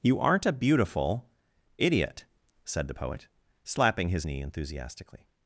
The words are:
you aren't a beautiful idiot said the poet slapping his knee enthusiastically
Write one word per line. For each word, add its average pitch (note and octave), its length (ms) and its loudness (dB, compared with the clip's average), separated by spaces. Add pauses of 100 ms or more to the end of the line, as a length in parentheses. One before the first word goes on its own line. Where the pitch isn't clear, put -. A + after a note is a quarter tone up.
you B2+ 180 4
aren't E3 260 2
a E3+ 60 4
beautiful A#2+ 760 2 (480)
idiot C3 480 0 (380)
said C#2+ 240 -4
the C2+ 60 -8
poet - 360 -8 (360)
slapping A2 460 0
his E2+ 180 -2
knee C#2 160 -6
enthusiastically C#2+ 880 -10 (180)